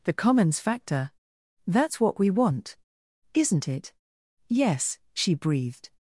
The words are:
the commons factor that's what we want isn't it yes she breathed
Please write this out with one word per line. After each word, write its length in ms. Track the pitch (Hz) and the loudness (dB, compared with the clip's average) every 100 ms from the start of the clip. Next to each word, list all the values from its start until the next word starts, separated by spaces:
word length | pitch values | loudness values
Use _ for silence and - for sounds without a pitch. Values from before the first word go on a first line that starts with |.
the 100 | - | -4
commons 460 | 160 220 254 170 151 | 0 2 4 4 2
factor 540 | - 247 - 139 135 _ _ _ _ _ - | -4 -4 -4 -4 -4 _ _ _ _ _ 0
that's 340 | 196 311 - | 0 0 0
what 180 | 226 - | -2 2
we 120 | 196 | 0
want 460 | 190 240 131 - - _ _ _ _ _ | 2 0 0 -8 -20 _ _ _ _ _
isn't 340 | 311 302 165 143 | -2 2 0 -2
it 240 | 135 - _ _ _ _ _ _ | -8 -10 _ _ _ _ _ _
yes 500 | 240 262 135 - - _ | 0 0 0 -4 -8 _
she 220 | - - | -4 -2
breathed 560 | 151 156 143 123 - - _ _ | 0 0 -2 -4 -10 -20 _ _